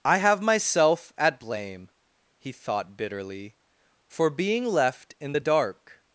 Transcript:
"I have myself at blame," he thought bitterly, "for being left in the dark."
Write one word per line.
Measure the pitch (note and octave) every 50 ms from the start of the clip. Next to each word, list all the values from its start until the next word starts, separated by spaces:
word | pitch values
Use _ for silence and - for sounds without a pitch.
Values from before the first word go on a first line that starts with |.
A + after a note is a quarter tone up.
| _
"I | C#3 F3
have | F#3+ F#3+ G#3 G#3 F#3+
myself | G#3 A3 A3 G#3+ - - - F3 D#3 D#3 E3+ E3 - - _
at | - D3 D#3+ C#3 B2
blame," | A2+ A2 A#2 G#2 G2+ G2 F#2+ F#2 F#2 _ _ _ _ _ _ _ _ _ _
he | _ _ C#3
thought | A#2 - - - G#2+ G#2 F#2 F2+ G2+
bitterly, | G2+ A2 G2+ G2+ G2 G2 G2 G2 G2 G2+ G#2 _ _ _ _ _ _ _ _ _ _ _
"for | _ - - E3 D#3
being | C#3+ C#3 F#3+ G3 A3 A#3+ B3
left | A#3+ G3+ D#3 C3 B2+ C3 - - _ - _
in | D3+ C#3
the | C#3+
dark." | D3 B2 D#3 D3+ D#3 C3 G2+ F#2 _ _ - - _ _ _